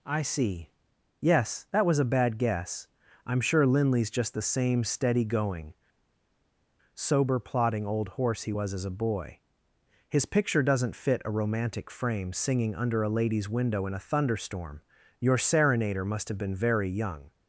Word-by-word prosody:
"I 150 +2 -1
see. 95 - -2 0.5
Yes, 155 -8 +2
that 210 +1 +4
was 170 -4 +3
a 135 -3 +1
bad 120 -4 +2
guess: 90 -8 -2 0.4
I'm 125 +1 +1
sure 145 +4 +4
Lindley's 130 -4 +3
just 110 0 -2
the 110 - -4
same 125 +2 +1
steady 120 +2 +1
going, 100 -8 -3 1.2
sober, 140 -3 +2
plodding 115 -1 -1
old 105 -1 -2
horse 120 -4 -1
he 110 - -4
was 105 -1 -3
as 95 -1 -5
a 95 0 -7
boy. 105 - -3 0.7
His 145 -3 +2
picture 205 -7 +2
doesn't 130 -3 +1
fit 130 -3 0
a 110 - -3
romantic 110 +2 -2
frame 105 -7 -4
singing 115 0 0
under 115 -2 -1
a 105 - 0
lady's 110 -2 0
window 110 -4 -1
in 95 - -5
a 95 - -9
thunderstorm! 100 - -3 0.4
Your 130 0 +3
serenader 115 - +3
must 105 +1 -4
have 110 - -4
been 95 -1 -4
very 110 -2 +1
young." 90 -9 -5
115 Hz, 160 wpm, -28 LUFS, 100-125 Hz, 1.2 s, that